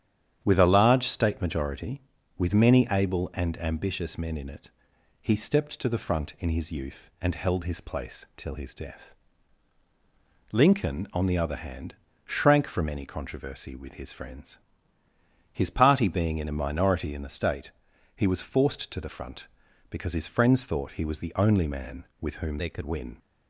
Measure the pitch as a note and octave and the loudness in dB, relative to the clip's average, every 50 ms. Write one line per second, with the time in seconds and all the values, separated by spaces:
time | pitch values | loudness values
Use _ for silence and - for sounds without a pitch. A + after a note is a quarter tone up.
0 | _ _ _ _ _ _ _ _ _ G2+ G2 F2+ F#2 F2 F#2+ G2+ G#2+ A#2 B2+ C3 | _ _ _ _ _ _ _ _ _ 4 6 6 6 8 8 6 8 6 6 4
1 | B2+ - - - A#2 G#2+ G#2 - F#2+ E2 - E2 D2 C#2+ C#2 - - F#2+ C3+ - | 2 -2 0 2 0 0 0 0 -4 -2 0 -2 -2 -2 -4 -6 -6 -8 -8 -10
2 | _ _ _ _ _ _ _ - F#2 F2 G2 G#2 A2+ A#2+ B2+ B2+ B2 - G2+ G2 | _ _ _ _ _ _ _ -2 0 2 4 6 8 8 8 6 6 4 2 0
3 | G2 F2+ F#2 F2 F2+ - - F#2 F2 E2+ E2 - E2 E2 E2 D#2+ G2 G2 - - | 2 2 0 -2 -2 -4 -2 -2 -2 -2 -2 -2 -2 -2 -2 0 -2 -4 -4 -4
4 | F2 D#2 - - E2+ E2 D#2+ D2+ C#2+ C#2 C#2+ - - - _ _ _ _ _ _ | -6 -6 -6 -6 -6 -4 -4 -6 -6 -8 -12 -14 -18 -20 _ _ _ _ _ _
5 | _ _ _ _ _ - G#2+ G#2 - - - D3 D3 D3 - - - B2 A#2 A2 | _ _ _ _ _ 0 0 0 0 0 0 0 0 0 -12 -4 -4 -2 -2 -2
6 | - - E2+ D#2+ D2 - - _ F#2+ E2+ D#2+ E2 D#2 - D#2+ C#2+ C2+ C2+ - - | -2 -2 -2 -2 -2 -4 -8 _ -2 -2 0 -2 -2 -4 -6 -6 -6 -8 -10 -14
7 | - _ _ _ - F2+ F2 - - F#2 F2+ F#2 E2 F2 E2+ - - - - C#2+ | -20 _ _ _ -4 -4 -4 -2 -2 -2 0 0 -2 -4 -6 -6 -8 -8 -8 -8
8 | A#1+ A#1+ - - - _ _ - - - C2+ D2 C#2 C2 - - D#2 C2+ - - | -8 -8 -12 -16 -16 _ _ -12 -10 -8 -8 -8 -10 -12 -10 -12 -12 -12 -12 -18
9 | - - - _ _ _ _ _ _ _ _ _ _ _ _ _ _ _ _ _ | -20 -20 -20 _ _ _ _ _ _ _ _ _ _ _ _ _ _ _ _ _
10 | _ _ _ _ _ _ _ _ _ _ - G#2+ C3+ F#3 G3 G3 - D#2+ C#2 D2+ | _ _ _ _ _ _ _ _ _ _ 4 6 6 6 6 4 0 -4 -2 -4
11 | G#2 - - F2+ F#2+ F#2 F2+ F2 E2 D#2 D2 C#2 - D2 C2 C2 C#2+ - - _ | -6 -4 -2 0 2 2 2 2 0 -2 -4 -8 -8 -12 -10 -10 -12 -12 -14 _
12 | _ _ _ _ _ - - - - D3 D3 D3 C#3 - - - E2 D2+ D2+ C#2+ | _ _ _ _ _ -8 -6 2 4 6 4 4 2 -2 -2 -2 -2 -2 -4 -6
13 | C#2 - - D#2 C#2+ - - C#2+ - C2+ C2+ - - - C2 C2 C2+ C2 - - | -10 -8 -8 -10 -8 -8 -10 -10 -10 -10 -10 -10 -12 -12 -12 -12 -14 -14 -14 -12
14 | C2+ - - - C2 B1+ B1+ C#2 - - - _ _ _ _ _ _ _ _ _ | -12 -12 -12 -12 -12 -12 -12 -16 -18 -20 -20 _ _ _ _ _ _ _ _ _
15 | _ _ _ _ _ _ _ _ _ _ _ - F#2 - _ - B2+ C3+ C#3 - | _ _ _ _ _ _ _ _ _ _ _ -4 -4 -2 _ 4 4 6 6 4
16 | A#2+ F#2 D#2+ F2 E2+ D#2+ D#2 D#2 D2+ D2+ D2+ D2+ D2 C#2+ D2 D#2+ F#2 G2 F#2 E2 | 2 0 0 0 -2 0 -2 -4 -4 -4 -4 -2 -2 -2 0 2 2 2 2 0
17 | - D2+ D2 D2 C#2+ C2+ - - - F#2 D2 C#2 - - _ _ _ _ _ _ | -2 -8 -8 -8 -10 -10 -6 -2 -2 -2 -2 -4 -10 -18 _ _ _ _ _ _
18 | _ _ _ - A2 F#2 F#2 - - - - C3 C3+ C#3 - - - _ - F2+ | _ _ _ 0 2 2 2 0 -2 -2 0 2 2 2 0 -4 -10 _ -8 -8
19 | D2+ D2 - - C#2 B1+ C2 - - _ _ _ _ _ _ _ _ _ - E2 | -8 -10 -10 -10 -12 -12 -12 -16 -18 _ _ _ _ _ _ _ _ _ -10 -6
20 | - F2 - E2 - - - - A#2 B2 C3 B2+ - - E2+ C#2+ C#2 - - - | -4 -2 -2 -2 -4 -2 2 4 6 6 6 4 2 -2 -2 -4 -4 -6 -6 -4
21 | E2 D2+ D2 - - E2 - - G2+ A2 G#2+ G2 E2 D2 C#2 C2+ C2 - A#1+ C2+ | -4 -4 -4 -4 -6 -6 0 2 4 4 4 4 2 0 -2 -6 -8 -8 -12 -14
22 | - _ _ _ - D2 - - F2 D#2 D2 D2 E2+ E2 - - D2 C#2+ E2 D2+ | -16 _ _ _ -6 -6 -6 -4 -4 -4 -4 -4 -6 -6 -6 -8 -6 -6 -6 -6
23 | B1+ A#1+ A1+ - _ _ _ _ _ | -6 -10 -12 -16 _ _ _ _ _